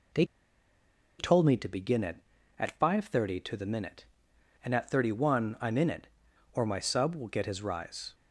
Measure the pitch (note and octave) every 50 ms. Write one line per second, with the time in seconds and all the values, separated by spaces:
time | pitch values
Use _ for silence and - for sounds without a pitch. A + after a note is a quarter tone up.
0 | _ _ _ - F3 - _ _ _ _ _ _ _ _ _ _ _ _ _ _
1 | _ _ _ - - - E3+ F3+ E3 D3+ C3 G2+ - F#2+ - F#2+ F#2+ A2+ B2 A#2
2 | G2+ E2+ E2 - _ _ _ _ _ _ _ - A#2 - - _ D3+ D#3+ F#3+ G#3+
3 | G3+ - - B2+ A2 F#2+ F2+ F#2 - - - G2+ G2 G2 A2 A2+ F#2+ E2 - -
4 | - _ _ _ _ _ _ _ _ _ _ _ - B2 B2 A#2+ - - - C3+
5 | B2 A2+ G#2 A2 C#3+ D3+ C#3 A#2+ A2+ G#2+ A2+ - A#2+ A#2 A2 C3 E3+ D#3 - -
6 | - - _ _ _ _ _ _ _ _ - C#3 A#2 G#2+ G2 F#2 - - - B2
7 | C3 D#3+ E3+ D#3 B2 G2+ - G#2+ G2+ G#2 G2 F#2 G#2 G2+ F2+ E2+ E2+ - - -
8 | - - - _ _ _